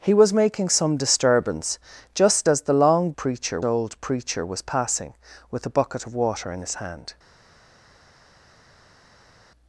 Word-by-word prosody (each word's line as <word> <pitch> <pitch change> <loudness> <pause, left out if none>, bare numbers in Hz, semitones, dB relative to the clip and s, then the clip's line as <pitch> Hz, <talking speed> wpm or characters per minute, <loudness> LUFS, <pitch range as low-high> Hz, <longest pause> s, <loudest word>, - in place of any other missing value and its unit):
He 200 - +3
was 215 -1 +7
making 215 -3 +1
some 155 -3 +3
disturbance 125 - +2 0.4
just 195 -3 +4
as 150 -2 +4
the 145 -1 0
long 160 +4 +4
preacher 125 -3 -4
old 115 -2 -2
preacher 125 -10 -4
was 95 +1 -7
passing - - -3 0.4
with - - -8
a - - -5
bucket - - -2
of 115 - -15
water 115 -6 -3
in 90 - -10
his 90 - -6
hand. - - -12
135 Hz, 135 wpm, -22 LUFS, 115-175 Hz, 0.4 s, was